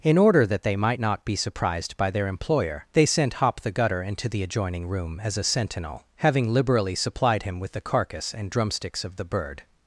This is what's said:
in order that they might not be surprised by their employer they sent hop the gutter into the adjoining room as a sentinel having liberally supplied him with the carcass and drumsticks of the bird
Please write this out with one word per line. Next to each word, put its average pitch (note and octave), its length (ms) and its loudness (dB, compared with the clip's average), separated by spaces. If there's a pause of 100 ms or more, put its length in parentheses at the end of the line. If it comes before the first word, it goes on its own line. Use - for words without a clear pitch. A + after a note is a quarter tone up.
in D#3 140 6
order F3+ 300 8
that G2 160 -2
they G2+ 120 0
might A2 240 0
not G#2+ 280 -2
be A2 100 -2
surprised F2 640 -4
by F#2+ 120 2
their G2+ 180 0
employer F#2 680 -2
they D#3 120 6
sent C#3+ 300 0
hop - 260 0
the A2 100 -4
gutter G2 300 0
into G2 280 -4
the G2 140 -2
adjoining F2+ 440 -4
room F2 340 -4
as G#2+ 160 -4
a G2+ 60 -2
sentinel E2+ 640 -4 (120)
having C3+ 360 2
liberally A#2 420 2
supplied A2+ 480 0
him F2+ 160 -6
with F#2+ 140 -8
the - 80 -8
carcass - 520 -2
and G#2 180 -8
drumsticks G#2+ 540 -2
of F#2 120 -10
the F#2+ 80 -6
bird D#2 400 -6 (240)